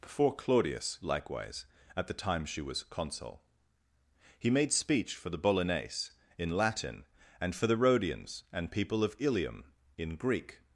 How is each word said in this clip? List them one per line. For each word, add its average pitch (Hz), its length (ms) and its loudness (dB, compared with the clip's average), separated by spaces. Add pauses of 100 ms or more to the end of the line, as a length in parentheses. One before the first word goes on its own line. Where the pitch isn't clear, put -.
Before 139 340 2
Claudius, 87 640 2
likewise, 69 640 -4 (300)
at 92 120 -2
the - 60 -6
time 85 320 -2
she 78 160 -6
was 67 220 -6
consul, - 600 -8 (960)
he 117 100 2
made 139 240 4
speech - 420 0
for - 140 -8
the 82 80 -4
Bolognese, 90 720 2 (280)
in 85 200 -2
Latin, 95 480 -2 (340)
and 90 160 -2
for - 120 0
the 113 100 6
Rhodians 98 760 2
and 85 200 -4
people 107 320 0
of 104 160 0
Ilium, 90 460 0 (320)
in 82 180 -4
Greek. - 460 -2 (140)